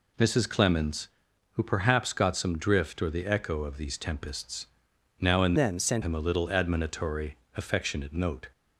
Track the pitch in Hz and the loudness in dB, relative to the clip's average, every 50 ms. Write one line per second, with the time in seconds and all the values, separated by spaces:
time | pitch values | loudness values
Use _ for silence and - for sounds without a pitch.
0 | _ _ _ - 113 110 - 127 107 - - - 107 92 85 80 78 76 76 - | _ _ _ 2 2 4 4 2 0 0 4 4 4 6 6 2 2 -2 -2 -6
1 | - - _ _ _ _ _ _ _ _ _ - 107 - 113 98 90 123 127 123 | -10 -12 _ _ _ _ _ _ _ _ _ -4 -2 0 0 2 4 4 4 4
2 | - - - - 104 92 85 - - 95 85 80 - 104 101 95 80 - - - | 2 -2 0 2 2 2 2 0 -2 -2 -2 -2 2 2 4 4 2 0 -4 -4
3 | - 80 76 87 90 101 104 104 - - 82 76 76 73 69 71 76 71 - - | -4 -2 -2 -4 -2 0 -2 -2 0 -4 -4 -4 -4 -6 -6 -8 -8 -8 -8 -6
4 | - 87 80 76 - 73 69 - - - - - - _ _ _ _ _ _ _ | -6 -6 -6 -6 -6 -10 -10 -10 -10 -10 -12 -12 -12 _ _ _ _ _ _ _
5 | _ _ _ _ 92 90 90 92 92 90 90 147 143 107 87 90 - - 123 113 | _ _ _ _ 2 4 4 4 4 4 4 4 2 2 0 -2 -2 -2 -2 0
6 | 95 82 82 78 78 85 85 87 87 85 98 92 90 85 87 80 80 78 - - | 0 -2 -2 -2 0 0 0 0 0 2 0 0 2 2 0 0 0 -2 -4 -4
7 | 87 80 76 76 76 76 - _ _ _ _ - - - - 92 - - - 76 | -4 -4 -4 -4 -6 -6 -10 _ _ _ _ -10 -4 -2 -2 -2 -2 -2 -6 -4
8 | 71 69 - 85 90 87 69 65 - - _ _ _ _ _ | -6 -6 -4 -2 -2 -2 -2 -6 -12 -20 _ _ _ _ _